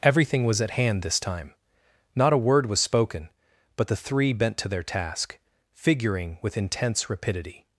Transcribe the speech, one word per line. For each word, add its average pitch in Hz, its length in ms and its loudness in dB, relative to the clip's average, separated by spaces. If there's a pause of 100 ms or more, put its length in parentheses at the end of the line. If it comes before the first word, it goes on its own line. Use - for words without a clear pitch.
Everything 139 420 4
was 110 160 2
at 110 100 -2
hand 110 320 0
this - 160 -2
time. 85 340 -8 (600)
Not 139 180 4
a 147 40 4
word 131 280 4
was 104 140 0
spoken, 107 500 0 (460)
but - 140 0
the 107 80 0
three 139 360 0
bent 113 260 0
to - 100 -6
their 95 140 -4
task, - 560 -6 (360)
figuring 98 680 0
with 107 140 -4
intense 110 540 -2
rapidity. 90 560 -6 (120)